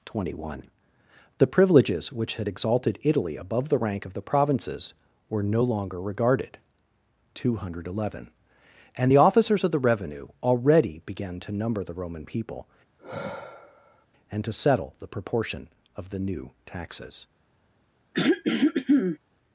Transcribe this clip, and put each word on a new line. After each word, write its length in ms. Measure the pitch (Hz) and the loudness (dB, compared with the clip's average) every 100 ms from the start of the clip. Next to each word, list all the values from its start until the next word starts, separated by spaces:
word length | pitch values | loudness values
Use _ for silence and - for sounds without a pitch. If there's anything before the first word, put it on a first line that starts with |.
Twenty 380 | - 110 87 71 | -6 -6 -4 -6
one 200 | 78 67 - _ _ _ _ _ _ _ | -8 -10 -14 _ _ _ _ _ _ _
The 100 | 135 | 2
privileges 640 | - 190 156 110 85 - | 4 8 8 6 -2 -4
which 240 | 120 113 | -4 -6
had 120 | - 101 | -4 -6
exalted 520 | 92 113 127 113 95 | -4 0 0 0 -2
Italy 340 | 147 151 85 71 | 0 0 -2 -8
above 320 | 92 113 147 | -4 -4 0
the 80 | 139 | 0
rank 280 | 113 101 | 0 -4
of 80 | 98 | -6
the 80 | 98 | -10
provinces 720 | - 143 143 135 - 71 - - _ _ _ | -2 2 2 0 -2 -8 -10 -12 _ _ _
were 140 | 110 | -2
no 200 | 101 110 | 0 2
longer 400 | 123 107 98 90 | 2 0 -4 -6
regarded: 580 | 98 101 117 131 - - _ _ _ _ _ _ _ | -8 0 2 2 -2 -14 _ _ _ _ _ _ _
two 220 | - 127 110 | -4 -2 -2
hundred 280 | 92 85 | -6 -8
eleven 460 | 85 98 104 - 60 _ _ _ _ _ _ | -8 -6 -6 -8 -16 _ _ _ _ _ _
and 160 | - 127 | 0 6
the 80 | 139 | 8
officers 480 | 156 233 214 208 | 8 6 4 2
of 60 | 185 | 2
the 80 | 156 | 2
revenue 500 | 123 113 85 71 67 _ | 2 2 -2 -10 -14 _
already 580 | 127 123 131 160 113 78 - | 0 4 6 4 4 -6 -12
began 320 | 98 98 90 | -8 -8 -8
to 120 | - | -6
number 320 | 101 113 104 | -4 -2 -4
the 120 | 87 | -6
Roman 320 | 87 87 82 | -8 -8 -8
people, 420 | 71 117 110 64 - _ _ _ - - - - - - - _ _ _ _ _ _ | -8 -8 -6 -10 -14 _ _ _ -12 -10 -10 -12 -14 -20 -20 _ _ _ _ _ _
and 140 | 107 | -6
to 80 | 104 | -4
settle 400 | 107 151 120 67 _ | 0 2 2 -2 _
the 80 | - | -12
proportion 600 | 110 - 117 - 69 65 _ _ - | -12 -4 -4 -2 -8 -12 _ _ -16
of 140 | 92 | -10
the 80 | 95 | -6
new 320 | 95 80 65 _ - | -6 -6 -10 _ -14
taxes. 580 | 92 82 - - - - _ _ _ _ _ _ _ _ - 214 370 - 226 277 - 262 277 185 160 _ _ _ | -12 -10 -12 -12 -12 -14 _ _ _ _ _ _ _ _ 0 2 2 0 2 2 2 4 4 4 -2 _ _ _